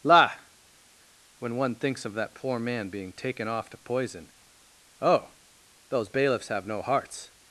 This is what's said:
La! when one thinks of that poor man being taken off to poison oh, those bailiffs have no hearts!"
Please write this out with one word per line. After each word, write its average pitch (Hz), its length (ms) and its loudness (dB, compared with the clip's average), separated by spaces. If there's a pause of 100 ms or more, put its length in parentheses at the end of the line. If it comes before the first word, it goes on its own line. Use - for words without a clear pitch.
La! 156 280 8 (1080)
when 120 160 -4
one 123 200 0
thinks 131 300 -4
of 107 80 -8
that 104 220 -6
poor 127 240 -4
man 117 300 -4
being 92 240 -8
taken 123 340 -6
off 113 220 -6
to - 80 -18
poison 120 540 -6 (720)
oh, 160 280 4 (600)
those 117 200 -2
bailiffs 135 400 0
have 101 180 -2
no 104 140 -6
hearts!" - 500 -2 (200)